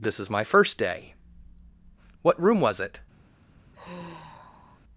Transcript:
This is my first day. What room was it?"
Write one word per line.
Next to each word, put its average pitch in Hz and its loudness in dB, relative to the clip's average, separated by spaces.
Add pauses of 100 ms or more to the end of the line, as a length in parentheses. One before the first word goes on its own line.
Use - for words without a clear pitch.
This 110 -2
is 101 -8
my 104 0
first - 2
day. 90 -4 (1080)
What 170 4
room 208 4
was 110 0
it?" 95 -8 (2000)